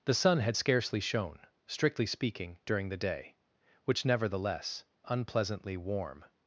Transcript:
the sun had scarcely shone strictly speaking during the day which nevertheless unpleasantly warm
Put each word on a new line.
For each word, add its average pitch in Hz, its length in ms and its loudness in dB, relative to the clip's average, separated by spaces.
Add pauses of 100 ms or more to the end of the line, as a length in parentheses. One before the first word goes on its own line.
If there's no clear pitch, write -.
the 131 100 4
sun 180 240 6
had 113 180 2
scarcely 123 420 2
shone 95 420 -2 (260)
strictly 147 400 0
speaking 92 580 -4
during 98 240 0
the 95 80 -4
day 90 400 -4 (480)
which - 220 0
nevertheless 101 800 0 (220)
unpleasantly 107 680 -2
warm 87 480 -6 (220)